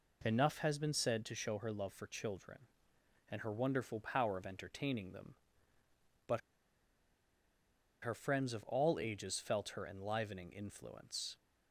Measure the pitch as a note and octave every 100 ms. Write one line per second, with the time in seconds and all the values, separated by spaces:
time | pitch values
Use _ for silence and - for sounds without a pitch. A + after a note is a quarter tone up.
0 | _ _ A2+ A2+ D3 - D#3 D3 D3+ C#3+
1 | C#3+ A2+ - A2+ - G#2 A2+ G#2 G2 -
2 | G#2 - A2 F#2+ - - B2 _ _ _
3 | _ _ - G#2+ A2 G#2 C3 C3 - A2
4 | - C#3 A2+ F#2+ F#2+ F#2+ F2 - C#3 A#2+
5 | F#2 G2 - - _ _ _ _ _ _
6 | _ _ - A#2 _ _ _ _ _ _
7 | _ _ _ _ _ _ _ _ _ _
8 | A#2+ G#2+ - C#3 C3 A2+ - B2 D#3 A2+
9 | A2+ G2+ F#2+ - - G#2+ - - E2 F#2+
10 | G2 A2 G#2+ F#2+ F2 G2+ G2+ - A1+ -
11 | - - - - _ _ _